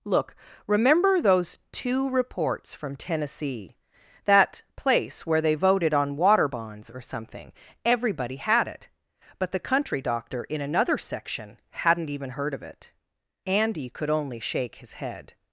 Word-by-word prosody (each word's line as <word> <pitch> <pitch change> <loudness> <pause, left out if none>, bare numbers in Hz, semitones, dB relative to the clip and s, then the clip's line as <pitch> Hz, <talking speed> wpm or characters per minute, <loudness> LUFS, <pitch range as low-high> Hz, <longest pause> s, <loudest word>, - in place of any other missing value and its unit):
Look, - - 0 0.3
remember 305 - +5
those 185 - +3
two 260 +2 0
reports 250 -11 -2
from 140 -2 -8
Tennessee? 145 - -4 0.5
That 200 -1 +6
place 265 -2 +1
where 160 -1 +2
they 155 -1 +3
voted 185 -1 +3
on 145 -1 +1
water 195 0 +5
bonds 110 -5 -8
or 130 +2 -12
something, 115 -2 -8 0.3
everybody 210 - +1
had 220 +10 +3
it. - - -12 0.5
But 185 -1 -2
the 190 - -1
country 265 - 0
doctor 120 0 -4
in 155 -1 -5
another 150 - +1
section - - -4
hadn't 165 -2 +1
even 140 -2 -6
heard 140 +3 -4
of 135 - -7
it." - - -15 0.5
Andy 195 - +1
could 150 +4 -6
only 145 -6 -1
shake 120 +1 -3
his - - -10
head. - - -9
155 Hz, 145 wpm, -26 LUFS, 135-210 Hz, 0.5 s, That